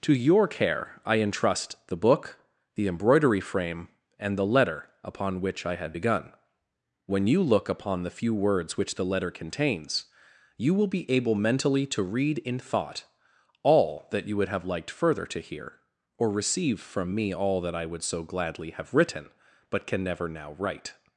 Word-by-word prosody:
To 150 - +5
your 170 - +6
care - - -1
I 110 0 +4
entrust 105 -2 0
the - - -4
book, - - +3 0.3
the 105 -1 -1
embroidery 105 - +5
frame, 85 -2 -4 0.3
and 100 -1 -3
the 100 0 +1
letter 125 +5 +3
upon 95 -2 -5
which 95 -1 -3
I 85 +1 -2
had 80 -2 -8
begun. 85 +1 -1 0.7
When 100 0 +1
you 190 - +5
look 140 - +3
upon 95 -4 -3
the 90 - -8
few 115 - -1
words 100 -5 0
which - - -2
the - - -3
letter 95 -1 -1
contains 85 - -2 0.5
you 150 - +3
will 210 +1 +3
be 190 -7 -4
able 125 -4 +3
mentally 135 +6 +2
to 135 -6 -1
read 130 +11 0
in 125 0 -4
thought 130 - -4 0.6
all - - +5
that - - -3
you 105 0 -4
would 100 -1 +1
have 95 -3 -4
liked 90 -3 -5
further - - +1
to - - -6
hear - - -12 0.4
or 115 -2 +1
receive 105 0 0
from 95 -1 -5
me 105 -2 -1
all 95 0 0
that 85 -1 -4
I 85 -1 -3
would 85 0 -9
so 85 0 -2
gladly 80 -1 -5
have - - -10
written, - - +3 0.4
but - - -3
can 95 - -2
never 90 -1 -3
now 75 -2 -11
write. - - -6
100 Hz, 180 wpm, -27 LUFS, 90-120 Hz, 0.7 s, your